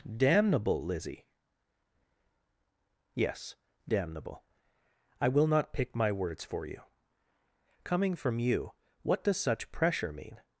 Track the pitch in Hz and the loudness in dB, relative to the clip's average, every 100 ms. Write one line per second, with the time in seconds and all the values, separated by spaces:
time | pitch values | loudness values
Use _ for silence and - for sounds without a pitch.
0 | - 113 127 180 214 139 104 78 80 85 | -12 2 4 6 4 2 2 0 0 -4
1 | 78 65 _ _ _ _ _ _ _ _ | -4 -10 _ _ _ _ _ _ _ _
2 | _ _ _ _ _ _ _ _ _ _ | _ _ _ _ _ _ _ _ _ _
3 | _ - 104 - - - _ _ - 104 | _ -2 -2 -2 -14 -18 _ _ -2 -2
4 | 82 80 64 - _ _ _ _ _ _ | -2 -8 -10 -14 _ _ _ _ _ _
5 | _ _ 127 139 156 156 - - 127 117 | _ _ 2 4 4 2 0 -4 -4 0
6 | 110 98 90 80 - 85 78 - - _ | 0 0 -4 -4 -6 -6 -6 -10 -14 _
7 | _ _ _ _ _ _ _ _ - 180 | _ _ _ _ _ _ _ _ -2 0
8 | 196 180 127 117 123 98 67 - _ _ | 0 0 -2 2 2 2 -2 -12 _ _
9 | - 190 - 190 - 113 - - 165 156 | -2 0 0 0 0 -2 -4 0 0 0
10 | 80 73 - - _ _ | -4 -6 -12 -16 _ _